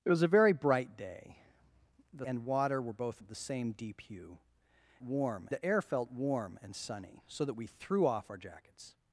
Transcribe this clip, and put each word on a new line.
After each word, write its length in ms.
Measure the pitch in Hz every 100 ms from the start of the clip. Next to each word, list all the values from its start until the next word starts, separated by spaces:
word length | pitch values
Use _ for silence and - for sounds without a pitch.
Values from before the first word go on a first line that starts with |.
It 60 | -
was 140 | 170
a 40 | 170
very 260 | 202 220
bright 440 | 156 147 127 123 107
day. 400 | 98 87 - - - _ _ _ _ _ _
The 140 | 139
and 200 | 131 123
water 360 | 117 135 139 135
were 120 | 120
both 280 | 107 120 110
of 100 | 98
the 60 |
same 380 | 107 - 131 117
deep 300 | 107 113 -
hue; 360 | - 98 85 87 _ _ _ _ _ _
warm 480 | 123 139 135 101 87
the 120 | 139 175
air 160 | 208
felt 300 | - 135 120
warm 480 | 123 139 131 98 95
and 140 | 101 95
sunny; 480 | - 104 87 - _
so 180 | -
that 120 | 139 113
we 100 | 113
threw 400 | - - 196 156
off 240 | 110 -
our 80 | 98
jackets. 560 | 95 - _ - - _ _